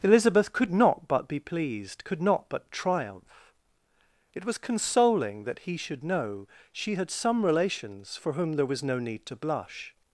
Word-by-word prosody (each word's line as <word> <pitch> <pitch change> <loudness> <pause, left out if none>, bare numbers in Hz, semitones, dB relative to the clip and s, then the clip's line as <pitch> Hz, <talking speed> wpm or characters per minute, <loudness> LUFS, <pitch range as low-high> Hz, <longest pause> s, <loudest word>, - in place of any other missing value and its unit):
Elizabeth 215 0 +7
could 245 -8 +1
not 205 -6 +5
but 130 -2 +1
be 145 -1 -4
pleased, 125 - -6
could 190 -3 -5
not 195 -1 +3
but - - -7
triumph. 150 - -4 0.8
It - - -10
was 235 - -2
consoling 220 - +2
that 120 - -6
he 175 -1 -6
should 150 -3 -7
know 105 - -3 0.2
she 210 -2 -3
had 190 -3 -3
some 230 -3 +1
relations 120 - -1
for 155 - -2
whom 160 -1 -2
there 145 -1 +2
was 140 +1 -3
no 130 -2 -1
need 115 -2 -7
to - - -10
blush. - - -6
165 Hz, 170 wpm, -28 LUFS, 125-200 Hz, 0.8 s, Elizabeth